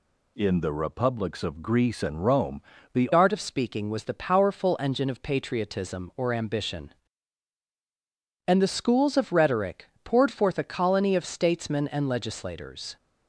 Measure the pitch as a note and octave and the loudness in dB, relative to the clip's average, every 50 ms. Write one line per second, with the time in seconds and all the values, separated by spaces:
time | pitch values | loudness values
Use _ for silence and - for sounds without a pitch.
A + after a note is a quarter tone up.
0 | _ _ _ _ _ _ _ - G#2 F#2+ F#2 F2 D#2 D#2 D2 D2+ D#2 D#2 - - | _ _ _ _ _ _ _ 0 2 2 2 2 2 0 -2 -2 -4 -4 -2 0
1 | A2+ C3 C3 A2+ G2 E2+ - - - F2 D2 E2 D#2+ G#2+ A2+ A#2+ B2 B2 G#2+ - | 0 0 0 0 -4 -4 -4 -4 -6 -6 -6 -6 -4 0 2 2 2 0 0 -4
2 | - D2+ D2 D#2+ F2+ A#2 C3+ C#3 G2 C#2 C#2+ C#2+ _ - - - - _ _ B2+ | -4 -4 -4 -2 0 2 2 2 0 -2 -6 -12 _ -18 -20 -20 -20 _ _ 0
3 | B2+ - - E3 F#3 G3 G#3 - - - _ C#3+ B2 G#2+ - A2 G#2 G#2 G#2+ A2 | 0 4 4 4 4 4 2 -2 -8 -6 _ -4 -4 -4 -4 -6 -4 -4 -4 -4
4 | - - A#2+ - - - F3+ F#3+ G3 G3+ F#3+ - - F#3 E3+ - C#3 C#3 C3 - | -6 -8 -10 -8 -2 0 2 4 4 2 0 0 -2 -2 0 0 -2 -2 -2 -2
5 | C3+ C3+ B2+ - - - C#3+ C3+ - - B2+ A2+ G#2 - - G#2+ F#2+ - - F2+ | -2 -4 -4 -6 -6 -4 -4 -4 -4 -4 -4 -4 -4 -4 -6 -8 -6 -6 -6 -8
6 | F2+ F2 _ - B2+ B2 A#2+ A#2 A2 G#2 A2+ G#2+ F#2+ - - E2 D2 - _ _ | -8 -10 _ -4 -4 -2 -2 -2 -2 -2 -4 -4 -4 -4 -8 -10 -12 -14 _ _
7 | _ _ _ _ _ _ _ _ _ _ _ _ _ _ _ _ _ _ _ _ | _ _ _ _ _ _ _ _ _ _ _ _ _ _ _ _ _ _ _ _
8 | _ _ _ _ _ _ _ _ _ - F3+ F#3+ F#3+ F#3 - - _ - A#3+ B3+ | _ _ _ _ _ _ _ _ _ 2 4 4 4 2 0 -2 _ 2 4 4
9 | C#4 D4 - C#4 A#3+ - F3 E3+ D#3 C#3+ B2+ A2 G2+ F2+ - - - _ _ _ | 4 4 2 0 0 2 4 4 4 4 4 0 -2 -4 -6 -12 -20 _ _ _
10 | _ - A#3 A#3+ C#4 - - - G#3 F#3+ E3 - D3 - - - F3+ F3+ F#3+ G3 | _ 2 4 4 4 4 2 0 0 2 2 -2 -6 -6 -2 0 2 2 4 4
11 | G3+ G3 F#3+ F3+ - - - - - E3+ E3+ E3 - - D3+ C#3+ D3 C3+ - D3 | 2 2 2 0 0 -4 -4 0 2 2 2 0 -2 -4 -2 -2 -2 -2 -2 -2
12 | C#3+ C3+ B2 A#2+ - A2+ - - - F#2 E2+ D2+ D2 C2+ C2 - - - - _ | -2 0 -2 -2 -4 -6 -10 -8 -10 -10 -10 -8 -12 -14 -12 -14 -14 -14 -14 _
13 | _ _ _ _ _ | _ _ _ _ _